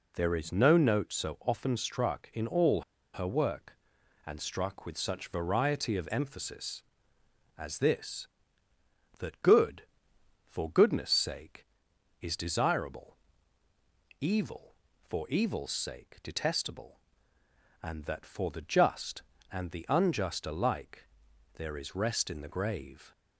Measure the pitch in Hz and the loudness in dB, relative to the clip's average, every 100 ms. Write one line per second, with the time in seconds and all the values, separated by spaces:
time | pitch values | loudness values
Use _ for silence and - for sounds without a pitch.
0 | _ - 87 85 - 92 135 170 131 104 | _ -2 0 0 -2 4 8 8 6 4
1 | 92 - 80 76 - 117 135 117 - - | 0 -4 -6 -2 -2 -2 -2 -2 -4 -2
2 | 117 71 - 113 110 175 170 95 - _ | -2 -2 -8 -6 -2 4 4 4 -2 _
3 | _ - 92 131 127 71 - - _ _ | _ -4 -2 0 0 -2 -12 -20 _ _
4 | _ _ - 80 - - 95 - 90 - | _ _ -12 -10 -6 -2 -2 -2 -10 -6
5 | - 92 - 90 85 107 143 143 - 98 | -4 -4 -4 -2 2 2 2 0 0 -2
6 | 85 117 139 - - - - - _ _ | 0 -2 -4 -6 -10 -8 -12 -12 _ _
7 | _ _ _ _ _ - 76 - 147 - | _ _ _ _ _ -10 -10 2 2 2
8 | - - - _ _ _ _ _ _ _ | -4 -12 -14 _ _ _ _ _ _ _
9 | _ - 82 - - 170 - - - _ | _ -10 -10 2 8 8 6 -4 -20 _
10 | _ _ _ _ _ - 80 80 214 139 | _ _ _ _ _ -6 0 6 6 4
11 | - - - 69 80 - _ _ _ _ | 0 0 0 -8 -14 -20 _ _ _ _
12 | _ _ 85 - 82 113 143 160 76 - | _ _ -6 -4 -2 0 2 0 -4 -10
13 | - - _ _ _ _ _ _ _ _ | -18 -20 _ _ _ _ _ _ _ _
14 | _ - 156 214 147 - - _ _ _ | _ -6 0 0 -2 -8 -16 _ _ _
15 | _ 85 78 160 220 98 71 - - 62 | _ -4 0 0 0 -2 -4 -6 -6 -10
16 | - - - - 156 165 - 80 110 - | -16 -12 -8 -2 -2 -2 -6 -10 -16 -20
17 | _ _ _ _ _ _ _ _ 85 80 | _ _ _ _ _ _ _ _ -8 -6
18 | 78 80 - - 90 82 78 180 139 - | -6 -8 -8 -4 -4 -4 0 4 4 4
19 | - - - _ - 95 87 85 - 147 | -12 -12 -18 _ -10 -6 -6 -6 0 2
20 | 190 120 92 - - 80 120 82 - - | 4 2 -2 -4 -6 -2 0 -2 -8 -20
21 | - - - - _ - 80 73 71 92 | -20 -20 -20 -20 _ -8 -6 -6 -6 -2
22 | 113 - - 80 76 92 104 92 69 67 | 0 0 -4 -6 -6 -2 -2 -2 -8 -16
23 | - _ _ | -20 _ _